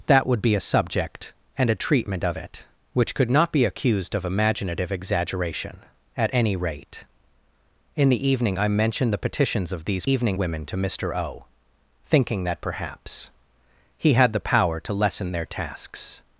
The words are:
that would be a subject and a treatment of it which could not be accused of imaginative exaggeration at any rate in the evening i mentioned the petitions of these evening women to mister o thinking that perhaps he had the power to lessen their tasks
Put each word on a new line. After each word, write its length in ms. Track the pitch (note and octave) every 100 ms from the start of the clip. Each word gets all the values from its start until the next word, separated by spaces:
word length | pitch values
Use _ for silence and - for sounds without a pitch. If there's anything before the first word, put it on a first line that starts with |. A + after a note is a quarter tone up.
| -
that 200 | C3+ C3
would 140 | A#2+
be 140 | A2+
a 40 | G2+
subject 720 | - B2+ F#2 G2+ E2 - - _ _ -
and 120 | A#2+
a 60 |
treatment 480 | A2 - C3+ - F#2
of 160 | F2+ E2
it 280 | - - - _ _
which 220 | B2+ -
could 140 | - A#2+
not 220 | C#3 E3
be 140 | D3+
accused 500 | A2 - B2+ G2+ F2+
of 100 | G2+
imaginative 680 | F2+ F#2+ G#2+ G#2+ F#2+ E2+ F2
exaggeration 880 | F#2 F2+ F2+ F2 F#2 F2 - - - - _ _ -
at 140 | A2+
any 220 | B2+ A2+
rate 500 | F#2+ E2+ D2 - - - _ _ _ _ _ _ _ _
in 140 | - C#3
the 200 | B2 C3+
evening 280 | C3 A2+ F2+
i 120 | G#2
mentioned 440 | G#2 A2 - A#2+
the 60 | G#2
petitions 540 | - - C#3 A2 F2
of 120 | F2
these 220 | D#2+ F#2+ C3+
evening 280 | C3 A#2
women 320 | F#2+ F2 D#2 D#2
to 100 | F#2+
mister 400 | F#2+ - F2+ F2+
o 300 | D#2+ C2 - _ _ _ _ _ _
thinking 380 | D3 B2+ G2+
that 180 | F2+ F2
perhaps 680 | F#2 E2 F2+ - - - - _ _ _ _ _ _ _
he 160 | D#3
had 200 | B2 B2
the 60 | G#2+
power 400 | - A#2+ F2+ D#2+
to 120 | -
lessen 380 | G2+ G#2 - F#2
their 140 | F2 E2
tasks 760 | - D#2 - - - - - _